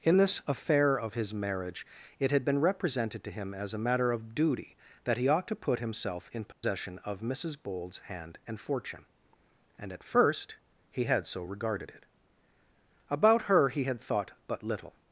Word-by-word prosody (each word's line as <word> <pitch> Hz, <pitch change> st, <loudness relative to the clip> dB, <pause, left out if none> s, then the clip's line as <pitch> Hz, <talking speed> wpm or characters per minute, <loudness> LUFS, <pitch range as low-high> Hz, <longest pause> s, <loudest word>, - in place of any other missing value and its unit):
In 165 Hz, +3 st, +6 dB
this 195 Hz, +1 st, +8 dB
affair 145 Hz, 0 st, +3 dB
of 115 Hz, -2 st, -5 dB
his 110 Hz, -3 st, -2 dB
marriage, 95 Hz, -4 st, -4 dB, 0.3 s
it 135 Hz, 0 st, +2 dB
had 140 Hz, -3 st, +3 dB
been 140 Hz, 0 st, +2 dB
represented 160 Hz, -, +1 dB
to -, -, -8 dB
him 100 Hz, -2 st, -7 dB
as 100 Hz, +1 st, -4 dB
a 110 Hz, -, -4 dB
matter 125 Hz, +1 st, +2 dB
of 110 Hz, -1 st, -6 dB
duty 150 Hz, -1 st, 0 dB, 0.3 s
that 120 Hz, -1 st, +1 dB
he 125 Hz, +2 st, +1 dB
ought 155 Hz, +6 st, +3 dB
to 220 Hz, -, -3 dB
put 120 Hz, -, -1 dB
himself 110 Hz, -6 st, -3 dB
in 115 Hz, -2 st, -6 dB
possession 90 Hz, -1 st, -4 dB
of 100 Hz, -1 st, -6 dB
Missus 135 Hz, +6 st, -2 dB
Bold's 90 Hz, -8 st, -7 dB
hand 85 Hz, -3 st, -11 dB
and 110 Hz, -2 st, -8 dB
fortune; -, -, -5 dB, 0.7 s
and -, -, -10 dB
at -, -, -12 dB
first -, -, +3 dB, 0.3 s
he -, -, -2 dB
had -, -, +1 dB
so 90 Hz, -, -4 dB
regarded 100 Hz, +3 st, -4 dB
it. -, -, -22 dB, 1.0 s
About 215 Hz, +11 st, +6 dB
her 180 Hz, -10 st, +5 dB
he 135 Hz, +1 st, -1 dB
had 130 Hz, -3 st, -2 dB
thought 105 Hz, -2 st, -2 dB, 0.2 s
but -, -, -5 dB
little. -, -, -5 dB
120 Hz, 185 wpm, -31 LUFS, 100-145 Hz, 1.0 s, this